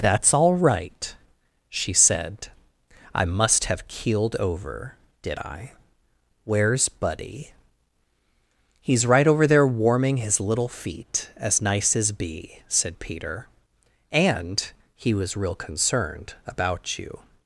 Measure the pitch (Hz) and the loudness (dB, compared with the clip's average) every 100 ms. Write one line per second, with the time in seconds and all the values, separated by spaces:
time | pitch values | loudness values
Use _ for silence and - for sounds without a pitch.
0 | 104 104 - 143 170 180 165 90 85 _ | 2 2 4 4 4 4 2 2 -4 _
1 | - - _ _ _ _ _ - - 95 | -14 -14 _ _ _ _ _ -8 -2 4
2 | - 85 82 101 - - _ _ _ - | 4 2 -4 -12 -16 -18 _ _ _ -20
3 | - - 90 92 110 - - 90 - - | -8 -2 0 2 2 2 0 -4 -6 -6
4 | 120 107 113 - 95 85 73 57 131 - | -2 0 0 0 -2 -4 -8 -10 -12 -18
5 | _ _ - 73 - - 123 - _ _ | _ _ -8 -8 -8 -12 -16 -20 _ _
6 | _ _ _ _ - 107 107 131 - _ | _ _ _ _ 0 2 4 2 -2 _
7 | 90 78 - - 160 _ _ _ _ _ | -4 -4 -10 -14 -16 _ _ _ _ _
8 | _ _ _ _ _ _ _ _ - 123 | _ _ _ _ _ _ _ _ 0 2
9 | 120 127 151 156 151 147 139 117 110 123 | 6 6 6 4 6 6 6 4 4 4
10 | 131 135 107 - 98 113 120 - 104 - | 2 0 -2 -2 0 0 -2 -6 -10 -10
11 | - - - - 110 - 104 101 - 117 | -8 -8 -8 -8 -2 0 0 0 0 0
12 | 107 104 87 78 - - _ - 90 82 | -2 -4 -8 -8 -14 -20 _ -2 -2 -8
13 | - 80 80 90 - _ _ _ _ _ | -10 -10 -8 -10 -14 _ _ _ _ _
14 | _ 151 185 101 85 101 - - _ _ | _ 0 2 0 -4 -6 -8 -16 _ _
15 | 123 101 90 104 92 82 - 78 - 127 | 0 0 -2 -4 -4 -6 -10 -4 -2 0
16 | 82 - 92 - - - 92 87 - - | -4 -8 -16 -16 -14 -4 -4 -4 -6 -10
17 | - - _ _ | -10 -16 _ _